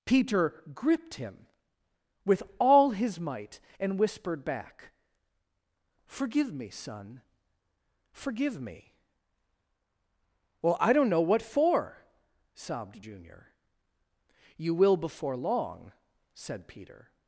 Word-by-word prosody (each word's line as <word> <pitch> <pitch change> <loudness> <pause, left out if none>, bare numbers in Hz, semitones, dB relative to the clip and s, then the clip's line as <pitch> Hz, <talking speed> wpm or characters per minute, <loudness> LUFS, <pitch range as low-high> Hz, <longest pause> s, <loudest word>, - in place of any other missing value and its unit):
Peter 190 - +2
gripped 325 - 0
him - - -12 0.8
with 195 -1 +3 0.2
all 280 +2 +8
his 210 -4 -3
might 130 -11 -9 0.2
and 195 0 -3
whispered 175 -8 -2
back: - - -8 1.1
"Forgive 275 +1 -2
me 125 -6 -10
son! 105 +6 -13 0.9
Forgive 275 - -4
me!" 120 - -14 1.7
"Well 170 +1 +2
I 245 - +5
don't 285 -4 +4
know 165 -3 +3
what 205 +7 +3
for?" 285 +10 +1 0.5
sobbed 105 -5 -10
Junior. 95 -5 -19 1.1
"You 165 +1 -2
will 195 +2 +6
before 155 -5 -6
long," 125 - -4 0.4
said - - -11
Peter. - - -20
190 Hz, 100 wpm, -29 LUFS, -, 1.7 s, all